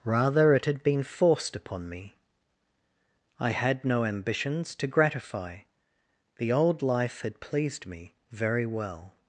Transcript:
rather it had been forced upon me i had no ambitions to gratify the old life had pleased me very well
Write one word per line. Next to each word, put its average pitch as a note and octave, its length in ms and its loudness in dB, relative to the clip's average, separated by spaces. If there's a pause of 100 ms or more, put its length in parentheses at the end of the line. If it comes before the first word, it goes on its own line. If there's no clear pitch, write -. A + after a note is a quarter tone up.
rather C#3 520 4
it B2+ 100 2
had C#3+ 160 0
been C#3 220 2
forced - 520 2
upon F#2 320 -8
me F2+ 280 -12 (1200)
i A#2+ 120 0
had C3 340 0
no A#2+ 180 2
ambitions A2+ 720 -4
to - 120 -4
gratify A2 720 0 (800)
the A#2 160 0
old D#3+ 280 2
life B2 380 0
had - 220 -8
pleased D3 440 -4
me E2+ 280 -14 (180)
very A2+ 340 0
well G2 480 -8 (160)